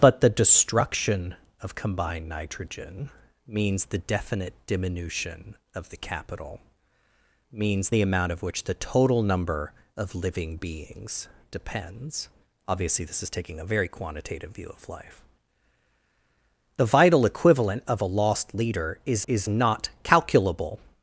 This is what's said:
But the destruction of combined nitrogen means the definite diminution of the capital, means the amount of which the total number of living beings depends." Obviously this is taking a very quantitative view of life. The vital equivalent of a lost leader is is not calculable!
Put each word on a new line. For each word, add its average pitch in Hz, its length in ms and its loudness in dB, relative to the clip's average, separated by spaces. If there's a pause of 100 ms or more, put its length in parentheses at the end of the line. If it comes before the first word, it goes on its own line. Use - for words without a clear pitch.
But 131 180 8
the 123 120 6
destruction 107 1040 2 (260)
of - 140 -10
combined 85 520 -4
nitrogen 80 840 -12 (360)
means 104 380 0
the 101 140 -4
definite 95 560 -4 (100)
diminution 90 880 -6 (220)
of 90 140 -10
the 87 80 -16
capital, 80 640 -10 (920)
means 104 380 -2
the 110 140 2
amount 92 280 2
of 85 120 -6
which - 220 -8
the 92 100 -4
total 127 480 2
number 87 500 -2 (240)
of 104 180 -8
living 87 440 -6
beings 80 720 -12 (220)
depends." 113 800 -10 (400)
Obviously 92 380 -2
this - 160 -8
is - 80 -10
taking 85 280 -8
a 80 60 -10
very 101 240 0
quantitative 80 600 -10
view 85 200 -14
of - 160 -18
life. - 380 -16 (1500)
The 135 80 6
vital 143 400 8
equivalent 120 640 4
of 110 160 0
a 92 100 0
lost 104 400 0
leader 101 540 -2
is 113 220 0
is 113 180 0
not 110 440 0 (120)
calculable! 95 760 2 (220)